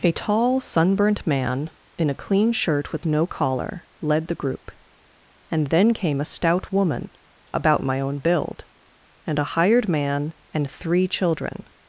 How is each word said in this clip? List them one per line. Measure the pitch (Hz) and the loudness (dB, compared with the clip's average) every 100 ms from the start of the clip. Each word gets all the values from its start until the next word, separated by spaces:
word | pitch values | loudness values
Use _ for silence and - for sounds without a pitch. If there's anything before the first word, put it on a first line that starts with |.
A | 175 | 0
tall, | 160 - 214 247 262 | 0 0 2 2 0
sunburnt | - 165 175 196 208 208 - | 0 2 2 4 2 0 0
man, | 139 127 127 156 _ _ - | 0 0 -2 -6 _ _ -2
in | 151 | -2
a | |
clean | 139 - 196 220 | -2 0 2 2
shirt | 233 - 147 - | 0 0 -2 -2
with | 165 160 | -4 0
no | 151 170 | 0 0
collar, | - 139 131 - - - _ | -2 -2 0 -4 -8 -14 _
led | 151 156 160 | 0 0 0
the | 175 | -4
group, | 135 - - - _ _ _ _ _ _ _ | -4 -6 -12 -20 _ _ _ _ _ _ _
and | 160 143 | -2 2
then | 165 226 | 4 4
came | 226 170 139 | 2 0 0
a | 151 | -2
stout | - 165 180 - | -2 0 0 0
woman | 190 185 123 - _ _ _ _ | 0 0 0 -6 _ _ _ _
about | - 156 151 | 0 2 2
my | 135 131 | 0 -2
own | 135 143 | -2 -2
build, | 160 170 - - - _ _ _ _ _ - | 0 0 -2 -8 -16 _ _ _ _ _ -2
and | 151 | -2
a | |
hired | 143 - 180 240 208 | 0 2 4 4 2
man | 156 143 143 151 - _ | 0 0 -2 -4 -8 _
and | 156 143 | -4 -4
three | - 165 180 185 | -4 0 2 2
children. | - 175 165 - - - _ | 0 0 0 -4 -10 -14 _